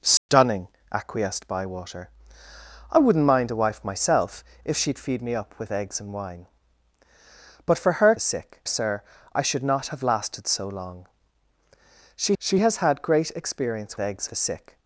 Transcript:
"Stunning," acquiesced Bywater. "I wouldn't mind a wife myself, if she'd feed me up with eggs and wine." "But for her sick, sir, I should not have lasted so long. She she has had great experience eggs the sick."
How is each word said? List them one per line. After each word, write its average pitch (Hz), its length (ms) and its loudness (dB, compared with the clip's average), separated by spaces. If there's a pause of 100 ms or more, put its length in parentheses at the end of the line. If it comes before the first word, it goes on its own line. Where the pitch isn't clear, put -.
"Stunning," 120 640 4 (240)
acquiesced - 560 -4
Bywater. 92 600 -8 (800)
"I - 80 2
wouldn't 208 280 6
mind 127 260 4
a 117 40 -2
wife 110 300 0
myself, 101 580 0 (220)
if 151 100 -2
she'd - 220 -2
feed 127 240 -4
me 120 140 -4
up - 240 -8
with 107 120 -8
eggs 101 280 -4
and 101 120 -12
wine." 90 360 -10 (1200)
"But 165 100 4
for - 140 2
her 214 280 6
sick, - 460 -8
sir, 104 360 -2 (320)
I - 80 0
should 131 220 -2
not 135 240 0
have 131 160 -8
lasted 110 420 -2
so - 220 -4
long. 92 400 -10 (1080)
She - 220 0
she - 220 0
has 214 180 4
had 147 240 2
great 160 300 2
experience 117 680 -6
eggs 101 280 -4
the - 100 -12
sick." - 400 -6 (100)